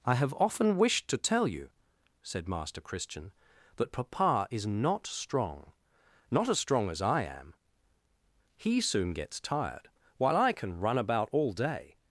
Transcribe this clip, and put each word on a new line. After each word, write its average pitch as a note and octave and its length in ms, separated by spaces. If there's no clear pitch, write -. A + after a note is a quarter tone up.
"'I B2 100
have C3+ 180
often G#3+ 440
wished A#3 320
to - 80
tell A#3 300
you,' C#2 220
said F2 240
Master E2 340
Christian, F2+ 500
'that - 160
papa B2+ 580
is G#2+ 160
not A2+ 420
strong E2 680
not G3 160
as A#3+ 120
strong A2+ 300
as E2 120
I A#2+ 220
am. C#2 300
He A#3 240
soon F#2 340
gets - 280
tired, C3 480
while C3+ 200
I B3 160
can F2+ 260
run A2 180
about A2 360
all C#3+ 180
day. A2 460